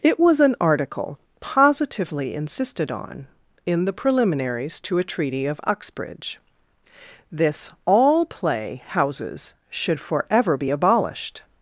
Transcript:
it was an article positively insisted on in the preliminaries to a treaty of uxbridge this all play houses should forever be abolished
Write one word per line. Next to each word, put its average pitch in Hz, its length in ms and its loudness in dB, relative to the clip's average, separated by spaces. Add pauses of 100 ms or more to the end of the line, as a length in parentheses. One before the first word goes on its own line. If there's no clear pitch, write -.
it - 180 4
was 330 200 6
an 277 200 6
article 143 600 0 (200)
positively 208 920 0
insisted 151 580 -4
on - 360 -10 (380)
in 175 200 0
the 196 80 -2
preliminaries 156 880 0
to - 160 -2
a 180 60 0
treaty 135 420 -4
of 147 180 -4
uxbridge - 760 -6 (920)
this 151 400 -2 (140)
all 277 400 4
play 117 600 -4
houses - 680 -4 (160)
should - 300 -4
forever 185 580 0
be 135 160 -2
abolished 160 720 0 (200)